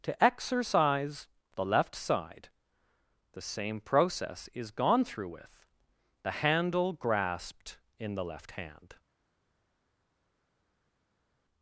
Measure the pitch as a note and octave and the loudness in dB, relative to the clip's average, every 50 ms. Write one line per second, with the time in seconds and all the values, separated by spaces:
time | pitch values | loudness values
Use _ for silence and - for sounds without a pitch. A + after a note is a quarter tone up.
0 | - - - - G3+ B3 - - - - B3+ B3 A#3 - - F3+ D#3 C#3+ C#3 C#3 | -4 -6 2 4 4 4 4 0 -6 -2 -2 -2 0 2 4 4 4 4 2 0
1 | C#3 D3 D3 - - _ _ _ _ _ _ - F#2+ F#2+ G#2 B2 E3+ - - - | -2 -6 -8 -12 -18 _ _ _ _ _ _ -4 0 4 4 4 4 2 -6 -12
2 | - - D3 G2 D#2+ E2 F#2 - - - _ _ _ _ _ _ _ _ _ _ | 0 0 0 0 0 -6 -14 -20 -20 -20 _ _ _ _ _ _ _ _ _ _
3 | _ _ _ _ _ _ _ F#2 - - - A2 G2+ G#2 G#2+ G#2+ - - C#3 C#3 | _ _ _ _ _ _ _ -12 -10 -8 -8 -6 -6 -4 -6 -8 -4 4 6 6
4 | E3+ F#3 - - - - - - - - _ A#2+ A#2 G#2+ - - B2 D3+ A3 B3+ | 6 4 0 -6 -8 -8 -8 -14 -16 -14 _ -10 -10 -8 -4 0 2 4 4 4
5 | B3+ - - - G2 F2 E2 D2 - - - - _ _ _ _ _ _ _ _ | 2 -2 -4 -8 -8 -8 -10 -14 -16 -20 -20 -20 _ _ _ _ _ _ _ _
6 | _ _ _ _ - G2 - - - D3 D#3 E3 F3 F3+ E3+ F3+ F3+ F#3 F3 - | _ _ _ _ -6 -6 -4 0 2 2 2 4 2 0 0 0 0 0 -2 -4
7 | - A#2+ A2 G2+ G2 F2+ F2 F2 - - - _ _ - - - _ _ _ _ | 0 0 2 2 2 0 -2 -4 -8 -14 -16 _ _ -18 -18 -18 _ _ _ _
8 | A2+ G#2 G2+ F#2+ F#2 E2+ D#2+ D#2 - - - - F2 D#2 D2+ - F2+ F2+ - _ | -6 -4 -4 -4 -4 -6 -8 -10 -14 -12 -10 -10 -10 -10 -12 -18 -20 -20 -20 _
9 | _ _ _ _ _ _ _ _ _ _ _ _ _ _ _ _ _ _ _ _ | _ _ _ _ _ _ _ _ _ _ _ _ _ _ _ _ _ _ _ _
10 | _ _ _ _ _ _ _ _ _ _ _ _ _ _ _ _ _ _ _ _ | _ _ _ _ _ _ _ _ _ _ _ _ _ _ _ _ _ _ _ _
11 | _ _ _ _ _ _ _ _ _ _ _ _ | _ _ _ _ _ _ _ _ _ _ _ _